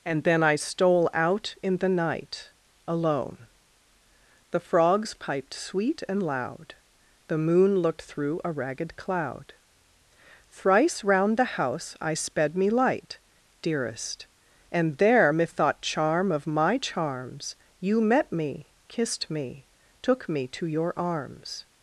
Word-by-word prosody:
"And 160 -3 -2
then 165 0 +4
I 155 -1 +6
stole 175 +3 +3
out 170 +6 0
in 190 -1 0
the 185 +1 0
night 170 -4 -3 0.3
Alone; 160 -7 -2 1.0
the 175 - -1
frogs 180 +5 +3
piped 135 -3 -7
sweet 215 - -3
and 195 +1 -1
loud, 135 -6 -6 0.5
The 165 - -2
moon 180 +5 +5
looked 165 -3 0
through 145 +4 -5
a - - -3
ragged 150 +3 -6
cloud. 175 -5 -5 1.0
Thrice 215 - +3
round 200 +2 +4
the 255 -1 +2
house 160 - -3
I 155 0 -2
sped 160 0 -1
me 195 +2 +3
light, 255 +3 0 0.4
Dearest; - - -4 0.5
and 165 -4 0
there, 210 -4 +7
methought 160 0 +1
charm 165 +4 +1
of 150 0 -3
my 155 +9 +2
charms! 145 - -5 0.2
You 205 +5 +2
met 245 +8 +3
me, 150 -3 -5 0.2
kissed 230 -1 -3
me, 140 -4 -7 0.4
took 255 -6 0
me 140 -6 -2
to 150 +7 -7
your 160 +2 -2
arms!" 175 -5 -6
170 Hz, 130 wpm, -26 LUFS, 155-190 Hz, 1.0 s, there